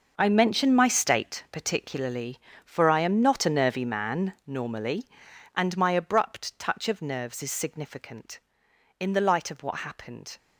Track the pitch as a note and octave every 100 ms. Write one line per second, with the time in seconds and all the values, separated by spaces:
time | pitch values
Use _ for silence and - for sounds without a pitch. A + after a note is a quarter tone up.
0 | _ - G#3 G#3 A3+ G3 C#4 B3+ B3 -
1 | - A#2+ - - - D#3+ - E3+ - C#3+
2 | C3 B2 A#2+ C3 - - _ - D#3+ D#3
3 | E3+ G#3 B3+ C4+ E3+ D3 C3 B2+ B2 G#2+
4 | G#2+ C#3 F#3+ - - C3+ A#2+ A2 A2 E3+
5 | - - - - - - F3+ F3+ F#3 F3+
6 | E3+ G#3+ - - - _ - - - G#3+
7 | D3 C3 A#2+ - C#3 - D#3 - D3 C3+
8 | - A2+ - - _ _ _ _ _ _
9 | F#3 G3 G3 E3+ - D3 C#3 - D3+ -
10 | - A#2+ - - _